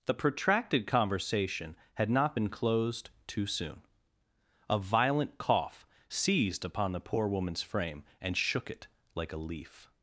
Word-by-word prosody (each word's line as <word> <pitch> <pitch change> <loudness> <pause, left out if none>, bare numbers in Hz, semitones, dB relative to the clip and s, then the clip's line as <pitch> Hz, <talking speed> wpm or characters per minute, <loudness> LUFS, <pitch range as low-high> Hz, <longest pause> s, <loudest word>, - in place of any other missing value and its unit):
The - - +2
protracted 150 - +2
conversation 95 -4 0 0.2
had 110 0 0
not 140 +5 +3
been 110 -5 0
closed 115 +2 0 0.2
too 105 -3 -3
soon. 90 -6 -3 0.9
A 105 - +3
violent 120 +9 +2
cough - - +1 0.2
seized 140 - +2
upon 95 +1 -2
the 90 - -4
poor 110 -2 -1
woman's 90 -4 -1
frame, 80 -8 -4 0.2
and 95 -1 -3
shook - - +1
it - - -13 0.3
like - - -5
a - - -6
leaf. 80 -4 -10
105 Hz, 145 wpm, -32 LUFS, 90-115 Hz, 0.9 s, not